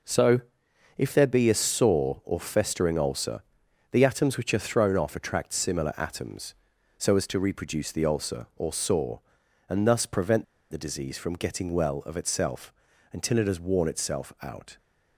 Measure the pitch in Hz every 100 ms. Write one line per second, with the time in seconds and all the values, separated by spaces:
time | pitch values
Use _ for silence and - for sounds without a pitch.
0 | - - 123 123 - _ _ _ _ -
1 | 135 - 139 123 117 104 - - 120 80
2 | 67 69 - 87 - 107 101 - 87 82
3 | 71 69 - 57 _ _ _ _ _ 123
4 | 131 - 143 123 - 107 - 120 104 95
5 | 73 - - 90 - - - 87 76 -
6 | 73 - 60 50 - _ _ _ _ _
7 | - 98 - 98 98 92 80 78 69 80
8 | 78 73 - 60 58 _ 80 - - 87
9 | 65 57 _ _ _ _ _ 95 107 117
10 | - - 90 113 - _ _ 73 73 71
11 | 67 - 85 87 90 - 90 87 76 71
12 | - 82 - - 80 60 - _ _ _
13 | _ 90 - 117 101 87 85 92 80 -
14 | - 69 65 - 69 55 - - _ _
15 | _